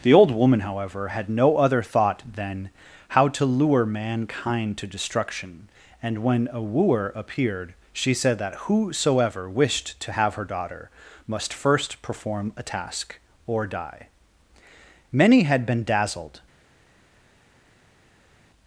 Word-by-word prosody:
The 125 - +7
old 210 - +10
woman, 125 0 +4
however, 100 0 -6
had 105 +1 -6
no 130 +8 +4
other 135 -4 +4
thought 100 0 +1
than 100 -2 -8 0.4
how 130 +1 +6
to 140 +1 -1
lure 135 -1 +3
mankind 110 0 -4
to 100 - -8
destruction, 95 0 -6 0.3
and 115 -2 -4
when 120 +1 +1
a 120 -1 -7
wooer 110 - +1
appeared, 105 -5 -4 0.2
she 130 - +1
said 125 -2 +1
that 100 -2 -6
whosoever 145 - +1
wished 95 - 0
to - - -8
have 105 -2 0
her - - -6
daughter, - - -9 0.4
must 110 -1 -4
first 145 0 0
perform 105 0 -7
a - - -10
task, - - -7 0.3
or 110 -2 -2
die. - - -10 1.0
Many 220 - +8
had 135 -6 +1
been 120 -2 0
dazzled 95 -7 -2
110 Hz, 130 wpm, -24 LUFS, 100-130 Hz, 1.0 s, old